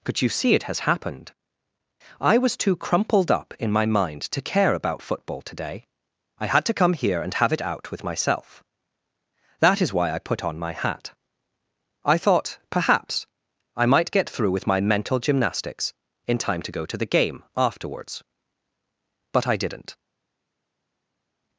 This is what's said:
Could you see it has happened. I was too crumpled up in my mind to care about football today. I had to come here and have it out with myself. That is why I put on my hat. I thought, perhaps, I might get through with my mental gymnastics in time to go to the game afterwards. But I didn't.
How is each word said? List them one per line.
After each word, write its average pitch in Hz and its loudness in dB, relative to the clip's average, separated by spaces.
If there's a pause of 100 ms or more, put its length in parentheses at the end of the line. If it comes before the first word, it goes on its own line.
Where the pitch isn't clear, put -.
Could - -4
you - 2
see - 2
it 123 2
has - -6
happened. - -4 (880)
I 160 4
was 254 2
too 190 2
crumpled 185 2
up 82 0
in 110 0
my 107 4
mind 92 0 (100)
to 135 -6
care 190 2
about 82 -4
football - -6
today. 80 -10 (540)
I 110 -4
had 139 2
to 220 -2
come 175 4
here 92 0
and 87 -6
have 117 2
it 156 -2
out 85 -6
with - -10
myself. - -4 (960)
That 190 4
is 139 0
why 87 2
I 82 -2
put - -4
on 80 -4
my 82 -6
hat. - -6 (920)
I 151 4
thought, - 2 (120)
perhaps, - 0 (500)
I 120 2
might 143 4
get 190 0
through 101 0
with 95 -2
my 95 2
mental 104 0
gymnastics 120 -2 (340)
in 120 0
time 90 -2
to - -8
go 82 -4
to - -8
the 107 -2
game 87 0 (120)
afterwards. 78 -4 (1120)
But 123 2
I 120 2
didn't. - -8 (1600)